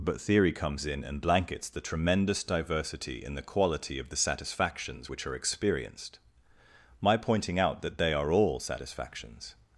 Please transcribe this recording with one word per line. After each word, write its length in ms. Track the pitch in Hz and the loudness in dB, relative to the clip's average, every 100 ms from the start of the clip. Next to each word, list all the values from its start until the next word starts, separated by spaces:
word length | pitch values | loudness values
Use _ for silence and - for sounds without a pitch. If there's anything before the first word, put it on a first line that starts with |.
But 160 | 80 64 | -2 -2
theory 320 | - 104 90 | 4 6 6
comes 360 | - 73 71 73 | 4 -4 -2 -4
in 160 | 69 | -6
and 180 | 62 73 | -6 -4
blankets 480 | 85 90 90 71 - | 4 4 2 -6 -8
the 120 | - | -8
tremendous 640 | - 80 85 95 98 98 | -6 0 4 4 4 0
diversity 800 | - 85 82 78 76 69 - 60 | 0 -2 0 -2 -2 -8 -8 -8
in 120 | 69 | -8
the 80 | 71 | -10
quality 560 | - 101 95 76 - 67 | -4 2 2 2 -4 -8
of 100 | 64 | -6
the 60 | |
satisfactions 960 | 78 - 69 71 - 87 - - 65 - | -2 -2 -2 -6 -2 -2 -2 -10 -10 -10
which 180 | 65 - | -8 -6
are 80 | |
experienced 880 | 65 - - 104 76 55 - - - _ _ _ - - - - - | -4 -4 0 2 2 -4 -12 -16 -16 _ _ _ -20 -20 -20 -20 0
my 160 | 98 110 | 4 4
pointing 420 | 113 110 98 90 | 4 0 2 2
out 240 | 90 - | 2 2
that 160 | 82 76 | -6 0
they 140 | 82 | 2
are 200 | 73 73 | 2 4
all 260 | 90 101 64 | 4 4 0
satisfactions. 960 | - 64 69 - 65 - 57 58 - - _ | -6 -8 -8 -10 -10 -10 -14 -16 -18 -18 _